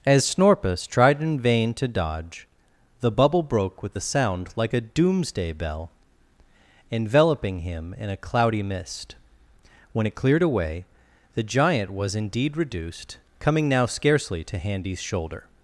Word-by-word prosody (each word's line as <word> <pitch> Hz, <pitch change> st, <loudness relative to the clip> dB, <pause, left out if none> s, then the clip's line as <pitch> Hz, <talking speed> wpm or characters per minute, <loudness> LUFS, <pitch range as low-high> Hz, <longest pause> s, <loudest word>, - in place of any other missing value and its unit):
As 140 Hz, 0 st, +6 dB
Snorpus 135 Hz, -, +3 dB
tried 135 Hz, +4 st, +5 dB
in 155 Hz, -2 st, -1 dB
vain 115 Hz, -1 st, +2 dB
to 135 Hz, -, -2 dB
dodge, 85 Hz, -6 st, -6 dB, 0.5 s
the 120 Hz, -, +2 dB
bubble 145 Hz, +10 st, +4 dB
broke 100 Hz, -, -2 dB
with 100 Hz, 0 st, -7 dB
a -, -, -4 dB
sound 95 Hz, -10 st, -1 dB
like 115 Hz, +2 st, -2 dB
a 125 Hz, -, +1 dB
doomsday 145 Hz, -, 0 dB
bell, 80 Hz, +1 st, -8 dB, 1.0 s
enveloping 115 Hz, -, +2 dB
him 85 Hz, +1 st, -9 dB
in 105 Hz, -2 st, -8 dB
a 95 Hz, -, -5 dB
cloudy 115 Hz, 0 st, +1 dB
mist. 95 Hz, -2 st, -8 dB, 0.8 s
When 110 Hz, -1 st, 0 dB
it 105 Hz, -, -4 dB
cleared 140 Hz, +6 st, +3 dB
away, 90 Hz, -, -1 dB, 0.5 s
the 115 Hz, -, -2 dB
Giant 130 Hz, -, +2 dB
was 100 Hz, +1 st, -4 dB
indeed 120 Hz, +9 st, -3 dB
reduced, 90 Hz, -, -7 dB, 0.2 s
coming 150 Hz, 0 st, +2 dB
now 125 Hz, -2 st, +3 dB
scarcely 125 Hz, -, +1 dB
to 100 Hz, -, -8 dB
Handy's 95 Hz, -1 st, -6 dB
shoulder. 80 Hz, -5 st, -6 dB
110 Hz, 145 wpm, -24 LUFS, 95-140 Hz, 1.0 s, As